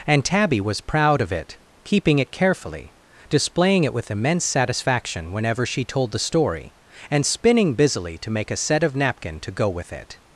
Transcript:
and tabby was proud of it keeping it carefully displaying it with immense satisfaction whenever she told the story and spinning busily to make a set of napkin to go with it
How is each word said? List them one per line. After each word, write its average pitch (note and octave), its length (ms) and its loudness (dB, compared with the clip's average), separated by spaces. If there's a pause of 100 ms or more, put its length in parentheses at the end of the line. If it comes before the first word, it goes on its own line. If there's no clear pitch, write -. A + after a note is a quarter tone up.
and D3 160 4
tabby F3 380 2
was G#2 200 -2
proud D3+ 400 2
of F2+ 100 -2
it E2 260 -6 (260)
keeping E3 360 2
it C3 120 -2
carefully - 640 -2 (360)
displaying F3+ 540 2
it A#2+ 100 0
with A#2 160 -4
immense C3 360 0
satisfaction A#2+ 840 -2
whenever A2+ 340 0
she - 180 -4
told B2+ 280 -2
the A2 80 -4
story F#2 540 -2 (360)
and C#3+ 160 2
spinning A3+ 500 4
busily F#2+ 440 0
to - 120 -8
make G#2+ 200 -2
a G#2+ 60 -4
set D#3 260 0
of C#3+ 120 -2
napkin A#2+ 460 -2
to - 100 -10
go G#2 180 0
with F2 220 -8
it - 280 -14 (160)